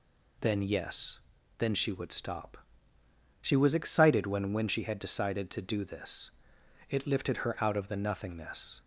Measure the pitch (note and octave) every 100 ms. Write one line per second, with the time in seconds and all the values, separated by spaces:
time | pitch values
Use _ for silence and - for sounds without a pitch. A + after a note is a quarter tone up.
0 | _ _ _ - A#2 G2+ G2 G2+ E2 -
1 | - - - - _ - A2+ G2+ - F#2
2 | F2 - - F2 - - - - _ _
3 | _ _ _ _ - C#3 C#3 D#3+ - -
4 | D#3 A#2 G2 G2 G2 G#2+ A2 - G#2 G2+
5 | G2 - G2+ G2 F#2 - F#2 G#2 G2 E2
6 | - - - - - - - - - C#3
7 | C#3 C3+ - A#2+ A#2 - A2 G#2 G2 G2
8 | G#2 G2 F#2+ E2+ D#2 - - -